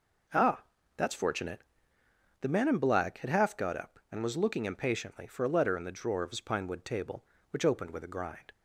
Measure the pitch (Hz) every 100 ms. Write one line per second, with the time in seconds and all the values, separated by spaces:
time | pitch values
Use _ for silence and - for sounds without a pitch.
0 | _ _ _ 180 240 - _ _ _ -
1 | 160 - 87 76 85 95 _ _ _ _
2 | _ _ _ _ 135 180 285 214 131 104
3 | 87 - - 180 214 - 95 85 - -
4 | _ 104 117 135 214 143 104 92 131 113
5 | - - 90 - 127 165 110 90 90 92
6 | 117 95 87 - - 107 90 90 - 110
7 | 85 - _ _ _ 165 160 123 85 82
8 | 87 92 87 - - _